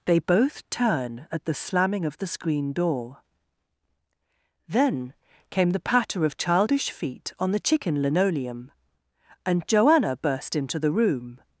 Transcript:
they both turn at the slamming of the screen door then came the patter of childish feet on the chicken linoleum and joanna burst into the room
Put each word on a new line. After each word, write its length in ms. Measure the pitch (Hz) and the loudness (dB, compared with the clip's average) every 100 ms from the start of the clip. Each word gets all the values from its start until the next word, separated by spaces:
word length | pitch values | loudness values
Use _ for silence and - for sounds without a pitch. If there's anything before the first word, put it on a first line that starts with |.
they 140 | - 170 | 2 2
both 480 | - 185 277 - _ | 4 2 2 -2 _
turn 580 | - 240 151 123 117 156 | -2 0 0 -4 -8 -8
at 140 | 160 | -8
the 80 | - | -6
slamming 520 | 147 - 180 190 202 | -6 -2 0 0 0
of 120 | 160 - | -4 -4
the 100 | 185 | -8
screen 460 | - 165 147 143 | -4 -2 -2 -2
door 500 | 139 175 135 120 135 _ _ _ _ _ _ _ _ _ _ _ _ _ _ - | -2 -2 -2 -6 -16 _ _ _ _ _ _ _ _ _ _ _ _ _ _ -4
then 460 | 202 277 139 127 - _ _ _ | 0 2 0 -6 -14 _ _ _
came 220 | - 180 | 0 2
the 80 | 180 | 0
patter 440 | - 247 220 190 | 2 0 0 0
of 120 | 156 - | 0 0
childish 540 | 190 175 214 277 - | 0 2 2 0 -2
feet 420 | - 147 127 - - | -6 -8 -8 -14 -4
on 140 | 185 | -2
the 80 | 208 | -2
chicken 420 | - 311 185 147 | 0 0 0 0
linoleum 720 | 139 160 196 160 127 120 123 _ _ _ _ _ _ - | 0 2 2 0 -4 -8 -14 _ _ _ _ _ _ -10
and 220 | - 175 - | 0 0 2
joanna 480 | 214 240 320 175 | 4 6 4 2
burst 400 | 131 151 131 - | -2 -2 -2 -2
into 240 | 151 139 156 | -4 -2 0
the 120 | 151 | 0
room 500 | 180 226 131 123 127 _ _ | 2 2 0 -6 -16 _ _